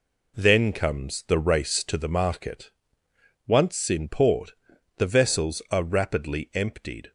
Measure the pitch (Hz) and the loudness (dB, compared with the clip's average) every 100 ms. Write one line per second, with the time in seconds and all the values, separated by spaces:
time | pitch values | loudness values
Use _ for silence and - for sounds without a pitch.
0 | _ _ _ - 101 107 113 - 80 71 | _ _ _ 2 4 6 4 0 -2 -2
1 | 67 - - 82 80 80 73 - - 78 | -8 -10 0 0 4 2 0 -6 -4 -6
2 | 80 87 90 82 - - - _ _ _ | -2 0 -2 -4 -10 -14 -18 _ _ _
3 | _ _ _ _ - 120 180 - - 85 | _ _ _ _ 2 2 2 -4 -4 -4
4 | 78 - 131 85 - _ _ _ _ - | -4 2 2 2 -6 _ _ _ _ -4
5 | 95 123 127 - 80 80 - 98 85 95 | 2 2 2 0 -4 -6 -4 -4 0 -2
6 | 95 92 76 73 - 92 107 - - 57 | -2 -4 -4 -8 -6 -4 -4 -6 -12 -12
7 | - | -14